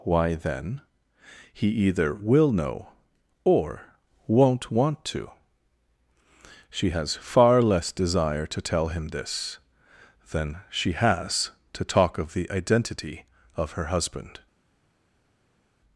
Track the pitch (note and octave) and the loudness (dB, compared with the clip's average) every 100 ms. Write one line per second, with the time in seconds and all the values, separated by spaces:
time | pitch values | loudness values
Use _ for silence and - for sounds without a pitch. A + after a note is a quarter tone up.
0 | - E2+ E2+ D#2+ D#2+ C2+ E2 C#3 _ _ | 2 2 2 -2 -4 -6 -8 -10 _ _
1 | _ _ - - - - G#2 A2 G2 F2+ | _ _ -20 -20 -20 -4 -2 2 2 2
2 | D2+ F2 G#2+ C#3 D3+ G2+ C#2+ G1+ - _ | 0 -2 2 4 4 2 -2 -6 -14 _
3 | _ _ _ _ F#3 D#3+ D#2 - - _ | _ _ _ _ 2 2 0 -10 -16 _
4 | _ _ - A2+ C3+ B2+ - A2+ D3 D3 | _ _ 0 4 6 4 -2 0 0 -2
5 | - - G#1+ - _ _ _ _ _ _ | -8 -8 -10 -16 _ _ _ _ _ _
6 | _ _ _ _ - - _ - F#2+ E2 | _ _ _ _ -20 -20 _ -4 -2 -2
7 | D2+ - - C3 A#2+ B2 A#2 F#2 - - | -4 -6 2 6 8 6 4 2 0 -2
8 | F2+ F2 D#2+ D2+ D#2 - - E2+ D#2+ E2 | 0 0 0 -2 -6 -8 -2 -2 -2 -4
9 | D#2 C#2+ - - - - _ _ _ - | -6 -10 -8 -8 -10 -14 _ _ _ -20
10 | - _ _ D#2+ D2+ E2 - - - E2 | -20 _ _ -4 -4 -8 -10 -4 -2 2
11 | A#2 E2+ F2+ - - _ _ - - G2+ | 2 2 -2 -4 -6 _ _ -10 0 2
12 | F2+ - D#2 F#2+ E2+ G2 E2+ A2+ - - | 2 0 -6 -6 -4 -6 2 0 0 -8
13 | D#2 - _ _ _ - D#2 - D2+ F2+ | -12 -14 _ _ _ -6 -6 -6 -2 -2
14 | - - - - _ _ _ _ _ _ | -2 -10 -16 -20 _ _ _ _ _ _
15 | _ _ _ _ _ _ _ _ _ | _ _ _ _ _ _ _ _ _